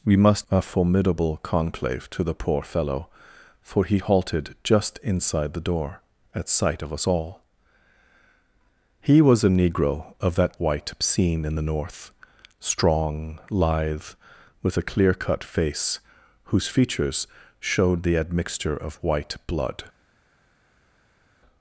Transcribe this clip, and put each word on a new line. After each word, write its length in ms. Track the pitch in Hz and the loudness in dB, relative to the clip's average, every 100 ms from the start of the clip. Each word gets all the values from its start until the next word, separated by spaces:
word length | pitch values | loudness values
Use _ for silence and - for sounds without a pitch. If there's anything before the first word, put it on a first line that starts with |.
We 140 | 110 98 | 4 6
must 300 | 104 101 - | 6 4 0
a 100 | 95 | 0
formidable 760 | - 101 87 95 95 80 82 76 | 0 0 2 4 2 0 -2 -4
conclave 720 | - 87 80 - 62 64 - | -2 -2 -2 -4 -6 -6 -8
to 120 | - | -4
the 120 | 80 | -4
poor 280 | 78 - 71 | -2 -2 -2
fellow, 460 | - 87 76 67 - - - - - _ | -2 -4 -2 -4 -8 -20 -20 -20 -20 _
for 240 | - 104 | -4 -2
he 140 | 90 101 | 0 0
halted 560 | - 95 - 80 71 - | 2 2 2 -6 -6 -12
just 360 | - 107 - - | 0 0 0 -8
inside 560 | 123 90 - 80 76 | -4 -2 -2 -2 -4
the 60 | 82 | -4
door 400 | 85 85 71 - _ _ _ | -4 -4 -4 -10 _ _ _
at 160 | 92 - | -10 -6
sight 320 | - 87 80 | -2 -2 -2
of 120 | 73 | -8
us 160 | 76 - | -4 0
all. 340 | 87 80 98 _ _ _ _ _ _ _ _ _ _ _ _ _ _ _ _ | 0 -2 -14 _ _ _ _ _ _ _ _ _ _ _ _ _ _ _ _
He 180 | - 147 | 4 6
was 220 | 147 117 | 8 6
a 60 | 104 | 6
negro 680 | 92 90 85 71 73 - - | 4 4 2 0 -2 -8 -4
of 160 | 92 85 | -2 2
that 200 | 90 | 0
white 400 | - 82 73 - - | 0 -2 -2 -6 -6
seen 420 | - - 90 82 | -4 2 2 0
in 120 | 78 | -2
the 80 | 78 | -2
North 480 | 78 78 73 - - _ - _ _ _ | -2 -4 -6 -12 -20 _ -20 _ _ _
strong, 800 | - - 90 78 78 76 80 78 - | -6 0 2 2 0 -4 -8 -12 -4
lithe, 640 | 104 82 80 78 76 - - - - _ _ | 0 2 2 0 -4 -10 -20 -20 -20 _ _
with 120 | 92 | -2
a 60 | 90 | -2
clear 320 | - - 95 | -4 2 2
cut 300 | 92 - 78 | 2 -2 -4
face 560 | - - 78 - - - _ _ _ _ | -4 -2 -2 -4 -8 -8 _ _ _ _
whose 220 | - 101 - | -2 -2 0
features 600 | - 123 - 71 - - - - _ | 0 0 0 -4 -4 -10 -16 -20 _
showed 420 | - - 92 87 | -4 0 2 2
the 160 | 87 82 | 0 0
admixture 600 | 80 87 85 - 80 73 | 0 -4 -4 -6 -6 -6
of 180 | 76 - | -8 -6
white 400 | 82 76 73 - | -2 -2 -4 -12
blood. 380 | - 82 64 - - _ _ _ _ _ _ _ _ _ _ _ _ _ _ _ _ _ | -6 -4 -4 -8 -20 _ _ _ _ _ _ _ _ _ _ _ _ _ _ _ _ _